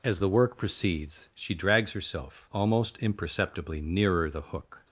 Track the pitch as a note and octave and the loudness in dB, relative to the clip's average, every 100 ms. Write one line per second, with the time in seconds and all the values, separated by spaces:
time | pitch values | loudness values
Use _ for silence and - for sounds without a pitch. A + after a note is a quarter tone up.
0 | B2+ F2 G2 G#2+ B2 - G#2+ - G#2 D#2+ | 0 2 4 6 4 2 -4 0 0 -2
1 | D2+ - - - - E2 F#2+ G#2+ G#2 G2+ | -6 -14 -20 -14 -6 -2 4 4 2 -6
2 | - E2+ C2+ - - G2+ G#2 A2+ A2 - | -6 -8 -10 -16 -8 -2 2 2 0 -2
3 | A2 G2+ D#2+ - F#2+ - D#2+ D#2 D#2 F#2 | -2 -2 -4 -2 -2 -4 -6 -6 -2 2
4 | G2+ F2 D#2 D2+ - C#2+ - - _ | 4 2 0 -4 -8 -10 -10 -20 _